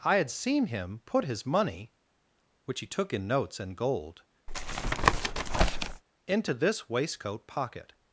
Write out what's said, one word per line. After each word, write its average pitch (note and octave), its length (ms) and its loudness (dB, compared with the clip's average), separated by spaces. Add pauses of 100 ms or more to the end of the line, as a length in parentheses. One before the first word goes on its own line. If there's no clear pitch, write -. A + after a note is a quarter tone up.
I E3+ 120 4
had E3+ 160 2
seen C4+ 360 2
him G2+ 380 -4
put C4 200 0
his A#2+ 200 -4
money, C3+ 480 -2 (720)
which - 140 -6
he - 80 -10
took F#3+ 260 -2
in G2 140 -2
notes A#2 320 0
and F#2+ 180 -8
gold, F#2+ 460 -2 (2000)
into G3+ 260 2
this E3 360 0
waistcoat A2+ 560 -2
pocket. - 480 -6 (200)